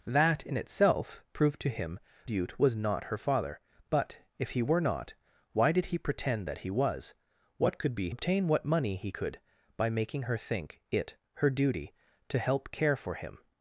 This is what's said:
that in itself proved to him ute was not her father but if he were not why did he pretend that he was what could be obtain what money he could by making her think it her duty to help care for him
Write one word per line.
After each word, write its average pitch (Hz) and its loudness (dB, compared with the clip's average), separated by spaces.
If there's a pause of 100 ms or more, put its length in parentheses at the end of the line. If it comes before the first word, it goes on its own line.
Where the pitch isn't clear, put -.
that 151 4
in 135 -2
itself - 2 (100)
proved 151 2
to 147 0
him 85 -4 (300)
ute 92 -2
was 131 4
not 107 -2
her 107 -4
father 101 -2 (300)
but - -2 (180)
if 135 -4
he 123 0
were 151 2
not 87 -2 (380)
why 120 4
did 175 2
he 175 -4
pretend 107 -2
that - -6
he 92 -4
was 101 -2 (440)
what - 2
could 135 0
be 95 -2
obtain 180 0
what 156 2
money 139 0
he 98 -4
could - -6 (360)
by 113 0
making 113 -2
her 117 -2
think - -6
it - -2 (180)
her 147 4
duty 127 0 (340)
to 131 -2
help 135 -2
care 147 2
for 90 -6
him - -10 (220)